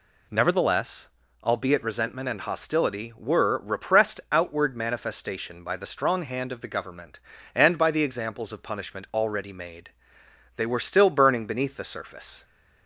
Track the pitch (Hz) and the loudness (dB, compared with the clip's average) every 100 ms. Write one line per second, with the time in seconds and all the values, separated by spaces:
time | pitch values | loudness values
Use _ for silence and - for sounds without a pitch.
0 | _ _ _ 110 135 180 131 92 113 - | _ _ _ 2 4 4 2 2 0 -14
1 | - _ _ _ 117 117 131 139 117 107 | -20 _ _ _ 0 2 2 2 0 -2
2 | 117 113 131 107 107 95 - 156 131 101 | -4 -4 -6 -6 -6 -6 -2 0 0 -2
3 | 117 113 110 165 104 123 104 104 - 190 | -10 -10 0 2 2 0 -2 -4 4 4
4 | 196 - _ 156 180 147 147 120 113 120 | 6 -2 _ 0 0 0 -2 0 -4 -2
5 | 113 - - 95 - 85 87 90 98 - | -4 -6 -6 -6 -8 -10 -8 -6 -8 -2
6 | 151 185 135 127 127 120 117 104 92 87 | 0 0 -2 -6 -6 -8 -6 -6 -6 -14
7 | 85 - - - - - 151 165 160 156 | -16 -20 -20 -20 -8 4 4 6 0 2
8 | 147 123 113 104 110 101 - 104 95 98 | -2 -2 -6 -6 -8 -8 -8 -8 -6 -12
9 | 95 110 110 104 98 92 87 85 87 _ | -4 -2 0 -2 -6 -12 -12 -14 -20 _
10 | _ - - _ _ - 113 120 - 190 | _ -20 -20 _ _ -4 -2 -2 2 6
11 | 196 143 135 120 107 113 135 - 95 - | 6 8 6 4 -2 -2 -2 -4 -8 -8
12 | - - - - _ _ _ _ | -12 -14 -14 -16 _ _ _ _